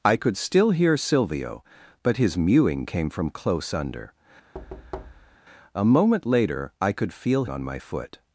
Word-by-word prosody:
I 105 +2 +5
could 120 -4 -1
still 195 - +3
hear 170 -4 +3
Silvio, 110 - -2 0.4
but 120 -1 +1
his 110 -10 +1
mewing 85 - +3
came 80 -3 -3
from 80 - -4
close - - -4
under; 65 -4 -7 1.6
a 100 +3 -1
moment 175 - +4
later 110 - 0
I - - +2
could - - -5
feel 130 +1 -1
on 65 0 -7
my 65 0 -8
foot. - - -10
110 Hz, 150 wpm, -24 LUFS, -, 1.6 s, I